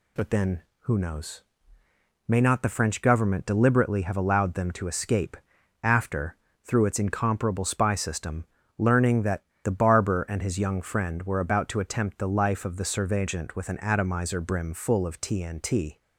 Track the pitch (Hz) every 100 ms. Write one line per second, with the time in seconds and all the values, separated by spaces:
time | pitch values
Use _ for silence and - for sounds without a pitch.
0 | _ - 107 104 95 87 _ _ - 110
1 | 87 78 - - _ _ _ - _ _
2 | _ _ - 117 127 127 113 - 113 -
3 | 127 120 107 92 - 104 127 127 - 101
4 | 85 98 95 98 95 90 90 - 90 -
5 | - 110 78 - _ _ _ _ 113 117
6 | - 78 78 - _ _ - 123 104 -
7 | 101 - 117 110 113 95 92 - 107 101
8 | - 76 85 78 - _ _ - 110 123
9 | 123 120 104 95 _ _ - 92 113 113
10 | 101 90 - 101 95 90 98 95 - 107
11 | 90 82 95 95 90 104 - 104 95 -
12 | 104 - 95 101 101 98 98 90 92 -
13 | 95 101 95 90 78 - 92 90 104 104
14 | 92 87 87 92 85 92 82 80 - 110
15 | 90 - - 101 85 82 - 120 76 -
16 | _